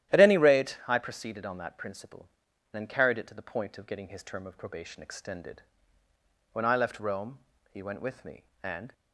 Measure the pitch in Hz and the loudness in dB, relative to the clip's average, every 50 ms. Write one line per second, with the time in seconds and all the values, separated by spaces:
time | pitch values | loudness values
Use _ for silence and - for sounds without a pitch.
0 | _ _ - 165 202 208 202 175 151 147 139 135 131 - - - - - 123 120 | _ _ 8 10 10 10 10 8 8 8 8 6 2 -2 -8 -12 -2 0 0 0
1 | - - - - - 113 107 104 95 101 92 90 87 76 - - - 107 98 - | 0 -4 -12 -10 -10 -10 -10 -8 -8 -8 -8 -8 -10 -10 -12 -10 -12 -12 -12 -12
2 | - - - - - _ _ _ _ _ _ _ _ _ - 107 107 110 - 139 | -18 -18 -18 -20 -20 _ _ _ _ _ _ _ _ _ -10 -10 -8 -4 0 2
3 | 131 127 120 113 - - 107 107 - - - 117 104 98 - - 101 - 104 98 | 2 4 2 0 -6 -10 -16 -16 -16 -6 -4 -4 -4 -4 -10 -16 -10 -8 -8 -8
4 | 98 85 98 92 - - - 95 95 95 - - - 104 - 82 85 - - - | -8 -12 -14 -14 -12 -10 -10 -10 -10 -10 -14 -12 -12 -10 -10 -10 -10 -12 -14 -16
5 | - - - - _ - 95 87 82 - - - - _ _ _ _ _ _ _ | -16 -14 -14 -12 _ -10 -10 -10 -10 -14 -16 -16 -20 _ _ _ _ _ _ _
6 | _ _ _ _ _ _ _ _ _ _ _ 113 113 117 123 123 120 117 - - | _ _ _ _ _ _ _ _ _ _ _ -2 2 2 4 4 2 0 -2 -6
7 | 104 104 98 98 101 120 135 135 _ _ _ _ _ _ _ 98 95 101 101 - | -4 -2 -2 -2 -4 -8 -12 -16 _ _ _ _ _ _ _ -10 -8 -8 -8 -6
8 | - 131 131 - - - - - _ _ _ _ - 95 87 82 110 131 - _ | -6 -8 -8 -8 -16 -16 -16 -16 _ _ _ _ -8 -6 -6 -6 -10 -14 -18 _
9 | _ _ | _ _